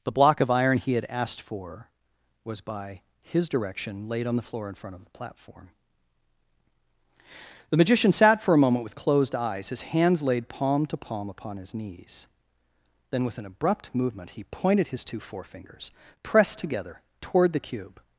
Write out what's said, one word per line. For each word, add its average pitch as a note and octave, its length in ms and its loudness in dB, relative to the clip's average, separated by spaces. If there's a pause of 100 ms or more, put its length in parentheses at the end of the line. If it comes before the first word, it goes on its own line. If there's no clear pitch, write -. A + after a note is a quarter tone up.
The B2+ 80 -4
block C#3 280 6
of B2+ 100 2
iron B2+ 300 2
he C3 140 -2
had A2+ 160 -2
asked A#2+ 320 -6
for F#2+ 460 -12 (560)
was A2 180 -10
by G2+ 400 -12 (200)
his E3 260 -2
direction G#2 600 -6
laid A#2 160 -4
on A#2+ 100 -2
the A#2+ 60 0
floor A2 260 -10
in G2 80 -10
front F#2+ 200 -14
of F#2+ 80 -20
the - 80 -20
platform. - 580 -18 (2000)
The D3+ 80 2
magician G3 340 6
sat G#3+ 320 6
for F3+ 120 4
a C#3+ 100 8
moment B2 200 2
with G#2+ 120 -14
closed C#3+ 400 2
eyes, G#2+ 340 -4
his B2 120 -6
hands E3 400 2
laid B2 260 0
palm C#3+ 400 0
to D3+ 100 -6
palm G#2 320 -8
upon G2 280 -10
his F2+ 160 -12
knees. G2 540 -12 (840)
Then B2+ 160 -2
with A2 120 -6
an G#2 80 -10
abrupt D#3 480 -2
movement B2 380 -4
he G#2+ 120 -14
pointed F#3+ 440 0
his - 160 -8
two A2 160 -8
forefingers, - 720 -14 (320)
pressed - 340 4
together, G2+ 440 -6 (180)
toward F3 320 4
the D3+ 80 -2
cube. - 400 -10 (200)